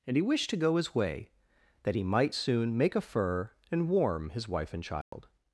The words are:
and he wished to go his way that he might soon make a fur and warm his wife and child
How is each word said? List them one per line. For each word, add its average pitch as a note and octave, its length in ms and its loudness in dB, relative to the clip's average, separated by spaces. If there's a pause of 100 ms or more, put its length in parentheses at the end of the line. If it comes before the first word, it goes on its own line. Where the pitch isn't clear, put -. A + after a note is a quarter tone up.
and B2+ 100 -2
he D3+ 40 4
wished C#4 280 0
to G#3 80 -2
go D#3+ 180 2
his E3+ 200 -2
way F2+ 360 -2 (520)
that G#2 120 0
he G2+ 80 0
might A2+ 320 2
soon A#2 440 0
make D#3 180 2
a G3+ 60 2
fur F#2 500 -2 (200)
and E3+ 180 0
warm F#2 400 0
his A2 180 -8
wife D#2+ 260 -2
and E2+ 100 -6
child - 440 -8 (260)